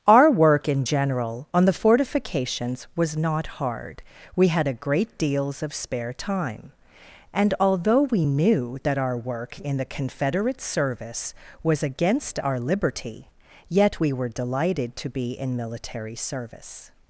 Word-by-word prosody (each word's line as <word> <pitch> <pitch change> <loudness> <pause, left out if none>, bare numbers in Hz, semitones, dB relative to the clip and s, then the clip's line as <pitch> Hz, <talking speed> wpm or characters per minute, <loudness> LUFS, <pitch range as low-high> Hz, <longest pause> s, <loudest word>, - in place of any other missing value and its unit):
Our 250 +9 +11
work 155 - +5
in 135 -3 +1
general 125 -1 -1
on 180 +1 +6
the 190 - +6
fortifications 175 - +1
was 165 -2 0
not 160 0 -1
hard, - - -6 0.4
we 185 +1 +7
had 160 -4 +2
a - - -1
great 145 - -2
deals 140 -2 -1
of 150 -1 -5
spare 120 -1 -5
time, 175 - -5 0.6
and 205 +1 +3
although 195 +7 +4
we 230 - +1
knew 140 - +2
that 140 -2 +1
our 125 -2 -1
work 120 0 -7
in 140 -1 -3
the 130 - -3
Confederate 180 - -2
service 125 - -3 0.3
was 160 -2 +2
against 170 - 0
our 135 -2 -1
liberty, 130 - -3 0.4
yet 200 +2 +3
we 155 -4 +1
were 130 -1 -3
delighted 130 +3 -2
to 145 - -6
be 125 -1 -4
in 130 -1 -5
military 115 -1 -8
service. 125 -2 -8
140 Hz, 145 wpm, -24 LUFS, 125-180 Hz, 0.6 s, Our